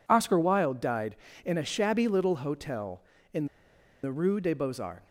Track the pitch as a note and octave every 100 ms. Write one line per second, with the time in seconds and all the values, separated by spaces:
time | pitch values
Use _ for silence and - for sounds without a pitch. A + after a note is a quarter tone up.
0 | - A3+ - F3+ E3+ G3 D#3 B2+ C3 A#2
1 | G#2+ - - - - D#3+ C#3 - G#3 A3
2 | A#3 G3 F#3 D#3+ C#3+ D3+ D#3 A#2 G2+ F2+
3 | _ _ _ E3 D3 _ _ _ _ _
4 | C3+ C3+ F3+ G#3 F3 D3 C3+ B2 F#2 F2
5 | _